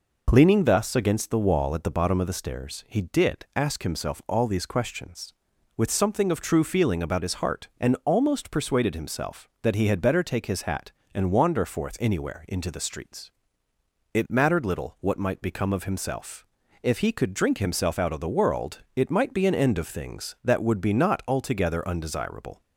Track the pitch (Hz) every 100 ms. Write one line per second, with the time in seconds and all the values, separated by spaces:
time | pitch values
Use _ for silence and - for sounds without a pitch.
0 | _ _ - 120 170 208 143 95 - 135
1 | 101 107 - 113 101 78 69 82 87 85
2 | 87 92 90 90 76 64 69 - _ 110
3 | 87 - 156 - - - 147 - 92 82
4 | 78 71 - 107 120 92 - 123 120 -
5 | - 85 - _ _ _ _ - 113 -
6 | 208 208 196 170 - 165 156 185 156 85
7 | 82 90 87 - 71 - - _ 123 131
8 | - 190 285 285 - 156 - 131 113 82
9 | 73 - 50 - - _ 117 101 104 98
10 | 117 170 170 120 - 95 - 73 - _
11 | _ 101 92 101 170 143 87 - 69 -
12 | 117 90 71 - - 92 90 73 - -
13 | - - - _ _ _ _ _ _ _
14 | _ 110 - 120 147 175 110 85 67 _
15 | 95 - 95 92 95 - 98 98 - 92
16 | - 60 - - _ _ _ _ 123 120
17 | 214 - 95 98 247 269 95 - 87 90
18 | 87 78 80 139 180 64 67 - - -
19 | 135 185 - 190 190 175 135 87 80 85
20 | 65 52 - - 120 120 113 104 101 107
21 | 180 - - 135 - 104 87 82 - 85
22 | 80 76 50 50 - - _